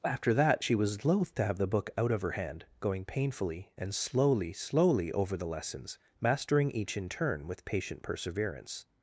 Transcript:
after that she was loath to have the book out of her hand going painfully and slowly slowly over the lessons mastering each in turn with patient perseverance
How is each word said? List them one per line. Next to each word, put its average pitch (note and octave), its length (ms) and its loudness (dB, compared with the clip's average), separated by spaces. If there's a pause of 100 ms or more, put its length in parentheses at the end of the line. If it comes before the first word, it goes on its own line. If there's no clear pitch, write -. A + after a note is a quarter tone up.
after E3 300 0
that C#3+ 320 4
she A#2 140 4
was G#2 280 0
loath F3+ 300 2
to G#2+ 100 2
have G2 140 0
the G2 80 4
book G2+ 300 0
out A#2 160 2
of G#2 80 0
her F2+ 100 0
hand D#2+ 340 -6 (140)
going F#2+ 260 -2
painfully G2+ 720 -2
and G2 160 -4
slowly B2+ 600 2
slowly C#3 580 2
over G2 260 0
the E2+ 140 -4
lessons D2 480 -8 (220)
mastering C#3 500 2
each G#2+ 260 -2
in F#2 120 -4
turn E2 400 -4
with - 160 -8
patient - 360 -4
perseverance F2 840 -6 (180)